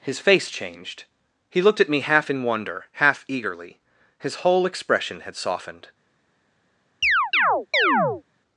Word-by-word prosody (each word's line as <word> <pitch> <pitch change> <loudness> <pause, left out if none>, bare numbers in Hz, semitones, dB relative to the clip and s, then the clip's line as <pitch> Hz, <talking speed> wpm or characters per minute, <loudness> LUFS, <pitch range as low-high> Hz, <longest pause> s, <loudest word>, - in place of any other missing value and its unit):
His 135 - -7
face 195 -3 +4
changed. 85 +1 -11 0.4
He 180 - 0
looked 210 +2 +4
at - - +4
me 145 -1 +1
half 150 +3 +2
in 135 -2 -4
wonder, 110 -4 -5
half 145 -3 +3
eagerly; 90 -10 -8 0.4
his - - -8
whole 180 +1 +3
expression 340 - -3
had - - -15
softened. - - -8
145 Hz, 120 wpm, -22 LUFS, 115-180 Hz, 0.4 s, face